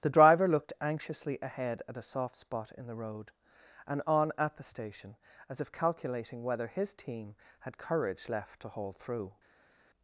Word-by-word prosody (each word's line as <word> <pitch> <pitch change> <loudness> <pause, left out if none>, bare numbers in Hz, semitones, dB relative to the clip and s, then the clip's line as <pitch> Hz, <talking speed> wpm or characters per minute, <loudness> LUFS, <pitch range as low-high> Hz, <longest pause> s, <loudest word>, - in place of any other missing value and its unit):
The 150 - +2
driver 160 +5 +11
looked 150 -3 +2
anxiously 150 -1 -1
ahead 130 -3 -4
at - - -11
a 120 - -1
soft 125 -2 -3
spot 115 -4 -5
in 130 - -14
the 115 - -9
road, 110 -2 -9 0.5
and 140 +1 -2
on 155 0 +5
at 150 0 0
the 145 - -14
station, 105 -5 -6 0.3
as 135 +1 -5
if 145 - -6
calculating 125 -8 -2
whether 120 -1 -2
his 200 - -2
team 110 - -9 0.3
had - - -11
courage - - -2
left - - -5
to - - -10
haul 100 -2 -7
through. 105 -2 -7
130 Hz, 175 wpm, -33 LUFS, 115-150 Hz, 0.5 s, driver